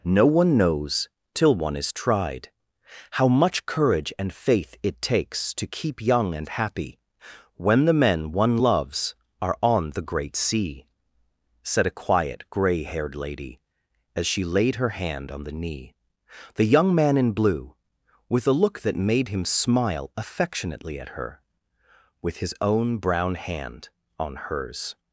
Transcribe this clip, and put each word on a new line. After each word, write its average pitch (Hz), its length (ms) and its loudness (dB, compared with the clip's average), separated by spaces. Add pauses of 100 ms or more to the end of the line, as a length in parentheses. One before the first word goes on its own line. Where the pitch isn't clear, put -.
No 95 220 6
one 160 320 6
knows 78 520 2 (260)
till 156 180 6
one 78 220 -2
is 71 180 -2
tried, 90 560 -2 (600)
how 131 160 2
much 139 400 2
courage 107 500 0
and 95 160 -4
faith - 480 0
it - 180 -4
takes - 540 -2
to - 140 -6
keep - 340 -8
young 110 320 2
and 78 160 -6
happy 92 480 -6 (580)
when 113 300 4
the 165 80 4
men 90 380 2
one 110 260 2
loves 98 600 0 (260)
are 92 200 -2
on 104 300 2
the 87 100 -6
great 76 360 -6
sea," 82 480 -4 (800)
said - 220 0
a - 140 -4
quiet, 85 500 -2
gray 90 340 0
haired 76 320 -6
lady, 71 440 -10 (560)
as 87 100 -2
she 95 200 -2
laid 107 320 0
her 120 180 -4
hand 71 380 -8
on 73 100 -10
the 73 160 -8
knee 76 360 -10 (600)
the 110 160 2
young 175 240 6
man 147 220 4
in 123 160 2
blue 92 420 0 (540)
with 120 180 2
a 135 120 4
look 202 220 0
that 98 280 0
made 123 200 2
him 98 160 -2
smile 110 720 0
affectionately 85 800 -6
at 64 220 -12
her, 58 220 -10 (800)
with 85 160 -4
his - 240 -6
own 113 380 0
brown 90 360 0
hand 69 540 -10 (280)
on 73 200 -6
hers. - 580 -8 (180)